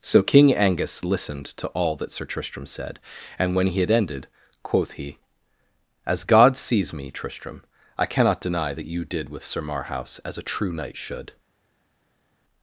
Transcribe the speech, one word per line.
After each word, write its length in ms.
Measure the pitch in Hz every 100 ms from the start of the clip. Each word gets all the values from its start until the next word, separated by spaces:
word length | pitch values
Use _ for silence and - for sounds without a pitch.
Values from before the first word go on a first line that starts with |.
So 220 | - 107
King 300 | 95 139 143
Angus 520 | 90 101 85 78 -
listened 400 | 87 95 - 71
to 220 | 69 - -
all 260 | 90 85 78
that 140 | -
Sir 140 | -
Tristram 400 | 78 - - -
said, 340 | 69 - 69 - - - - -
and 180 | 92
when 120 | 92 95
he 140 | 90
had 100 | 90
ended, 360 | 113 87 69 - _ _ _
quoth 300 | - 101 85
he: 260 | - 71 - _ _ _ _ _ _ _ _ -
"As 160 | 90
God 340 | - 110 127 127
sees 380 | - 113 87
me, 180 | 76 69
Tristram, 520 | - - - - 67 _ _ _ -
I 80 | 90
cannot 340 | - 113 90
deny 320 | 90 87 73
that 160 | 71 78
you 160 | 85
did 240 | 80 82 71
with 160 | 71
Sir 180 | - 85
Marhaus 560 | 76 71 - 65 69 -
as 140 | - -
a 120 | -
true 220 | - 98
knight 240 | 82 69 -
should. 380 | - 64 - _ _ _ _ _ _ _ _ _ _ _ _ _